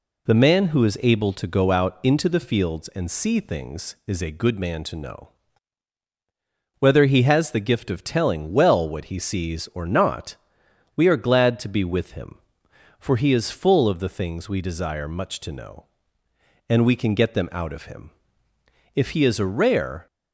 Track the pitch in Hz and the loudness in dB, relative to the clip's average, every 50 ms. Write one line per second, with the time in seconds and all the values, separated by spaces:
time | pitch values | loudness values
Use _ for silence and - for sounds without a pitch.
0 | _ _ _ _ _ - 110 113 131 147 170 190 202 170 151 139 117 107 101 - | _ _ _ _ _ 2 4 6 6 6 4 4 2 2 2 2 2 2 0 0
1 | - 120 117 104 107 101 95 - - 90 - 98 92 92 92 90 90 95 - - | 2 2 2 2 0 -2 -2 -4 -8 -2 0 0 2 2 2 2 0 -2 -4 -2
2 | - 131 139 147 - 180 165 175 127 - 120 101 92 82 80 80 - - _ 98 | 0 0 0 2 0 0 -2 -2 -2 -2 -2 0 0 -2 -4 -8 -10 -12 _ -8
3 | 87 85 - - - 214 233 220 - - 90 73 64 62 71 98 - - - _ | -8 -6 -6 -4 -4 -2 -2 -2 -4 -4 -10 -8 -8 -10 -12 -12 -12 -14 -16 _
4 | _ - 98 85 92 80 78 82 110 120 117 98 92 87 85 80 76 - - 80 | _ -8 -6 -6 -6 -8 -6 -2 -2 -2 -2 -2 -6 -6 -6 -8 -8 -10 -10 -10
5 | 71 62 - - - _ _ _ _ _ _ _ _ _ _ _ _ _ _ _ | -10 -12 -14 -16 -20 _ _ _ _ _ _ _ _ _ _ _ _ _ _ _
6 | _ _ _ _ _ _ _ _ _ _ _ _ _ _ _ _ - 135 135 147 | _ _ _ _ _ _ _ _ _ _ _ _ _ _ _ _ 4 6 6 6
7 | 143 135 139 127 120 139 151 160 160 - - 113 104 123 120 110 - - 95 80 | 6 6 6 4 6 6 4 2 2 0 -4 -4 0 0 -2 -2 0 -8 -8 -8
8 | _ - - 160 170 131 87 78 78 80 92 127 165 180 127 90 82 78 78 78 | _ -4 -2 0 0 0 0 -2 -6 -2 2 4 6 6 4 4 2 -2 -6 -10
9 | 73 - 95 87 - - - 92 85 82 80 78 - - _ 90 85 85 104 156 | -10 -8 -8 -6 -6 -4 -4 -4 -4 -4 -6 -6 -8 -10 _ -10 -6 -2 0 0
10 | 202 - 62 55 - - - _ _ _ _ _ _ _ _ _ _ _ _ - | 0 0 -2 -6 -12 -16 -20 _ _ _ _ _ _ _ _ _ _ _ _ 2
11 | 160 185 170 117 101 123 127 127 127 123 117 - - 107 98 107 95 87 87 90 | 2 2 2 2 2 2 4 4 4 4 2 -2 -12 -4 -2 -2 -2 0 -2 -4
12 | 85 - - - 57 - - _ _ _ _ _ _ _ _ _ _ _ _ _ | -4 -6 -12 -14 -14 -14 -18 _ _ _ _ _ _ _ _ _ _ _ _ _
13 | - - 135 107 143 143 131 120 110 - - - - 185 196 170 123 107 95 82 | -2 -2 0 2 2 2 2 2 0 -4 -8 -2 2 2 4 4 4 2 0 -2
14 | 95 92 - - 98 85 82 85 - - 98 95 87 92 82 80 90 78 78 76 | -6 -8 -6 -6 -6 -6 -6 -8 -8 -6 -6 -4 -4 -6 -6 -6 -6 -6 -6 -6
15 | 73 76 82 90 95 - - - - 87 73 64 55 50 50 - _ _ _ _ | -8 -8 -8 -8 -8 -10 -10 -12 -10 -12 -12 -12 -14 -16 -20 -20 _ _ _ _
16 | _ _ _ _ _ _ _ _ _ _ _ _ _ - 117 117 117 120 123 - | _ _ _ _ _ _ _ _ _ _ _ _ _ 0 2 4 4 4 2 2
17 | - 110 104 95 113 110 - 107 87 - - 90 85 78 71 - - - - - | 0 -2 2 2 0 0 0 -4 -4 -4 -6 -8 -6 -6 -8 -12 -14 -16 -18 -18
18 | 50 - _ _ _ _ _ _ _ _ _ _ _ _ _ _ _ _ _ 139 | -18 -20 _ _ _ _ _ _ _ _ _ _ _ _ _ _ _ _ _ -2
19 | 131 - - 165 143 127 110 - 101 92 98 131 202 254 233 117 71 64 67 82 | -2 -2 0 2 2 2 2 0 -2 -2 0 0 0 2 2 0 -2 -4 -10 -14
20 | - _ _ _ _ _ | -16 _ _ _ _ _